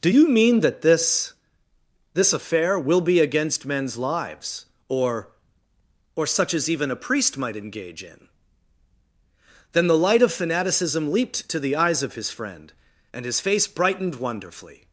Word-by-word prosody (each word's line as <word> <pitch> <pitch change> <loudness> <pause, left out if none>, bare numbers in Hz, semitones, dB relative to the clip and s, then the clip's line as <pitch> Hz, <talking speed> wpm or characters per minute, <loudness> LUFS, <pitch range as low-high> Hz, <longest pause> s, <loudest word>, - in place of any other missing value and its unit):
Do 170 - +3
you 295 - +7
mean 230 -2 +5
that - - 0
this... 165 +1 +3 0.8
this 195 +2 +5
affair 170 +4 0
will 170 +4 +2
be 175 0 +3
against 155 -2 0
men's 135 -4 -4
lives... 130 +2 -6 0.2
or... 125 -4 -3 0.9
or 155 -2 -3
such 155 +3 +1
as 160 0 -1
even 150 -4 -2
a 125 - -4
priest 260 - 0
might 120 -5 -6
engage 100 -6 -12
in?" - - -22 1.4
Then 170 +1 +3
the 160 -1 +5
light 215 +8 +4
of 245 - +5
fanaticism 170 -3 -1
leaped 245 +4 -2
to 160 -2 -3
the 140 +1 -2
eyes 165 -3 +2
of 135 - -6
his 115 -3 -5
friend, 90 -9 -12 0.4
and 120 +1 -11
his 120 -1 -1
face 200 +1 +2
brightened 185 -2 -2
wonderfully. 115 -9 -10
160 Hz, 155 wpm, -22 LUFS, 130-180 Hz, 1.4 s, you